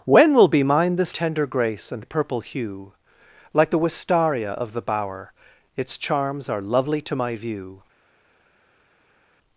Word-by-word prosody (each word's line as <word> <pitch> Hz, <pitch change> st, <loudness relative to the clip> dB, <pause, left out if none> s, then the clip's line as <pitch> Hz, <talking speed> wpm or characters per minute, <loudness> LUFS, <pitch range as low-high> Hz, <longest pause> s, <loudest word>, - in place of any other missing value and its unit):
"When 300 Hz, 0 st, +8 dB
will 245 Hz, -, +9 dB
be 150 Hz, -4 st, +3 dB
mine 160 Hz, +6 st, +3 dB
this 180 Hz, -2 st, 0 dB
tender 160 Hz, -3 st, -1 dB
grace 120 Hz, -6 st, -2 dB
and 110 Hz, -4 st, -9 dB
purple 145 Hz, -6 st, -2 dB
hue? 100 Hz, -6 st, -9 dB, 0.6 s
Like 155 Hz, +1 st, +4 dB
the 170 Hz, -, +2 dB
Wistaria 160 Hz, -, 0 dB
of 120 Hz, -2 st, -6 dB
the 120 Hz, 0 st, -6 dB
bower, 100 Hz, -3 st, -5 dB, 0.4 s
Its -, -, -4 dB
charms 140 Hz, -2 st, -3 dB
are 105 Hz, -1 st, -3 dB
lovely 130 Hz, +9 st, 0 dB
to 150 Hz, -, -5 dB
my 120 Hz, -3 st, -3 dB
view." 95 Hz, -4 st, -10 dB
130 Hz, 145 wpm, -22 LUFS, 110-155 Hz, 0.6 s, will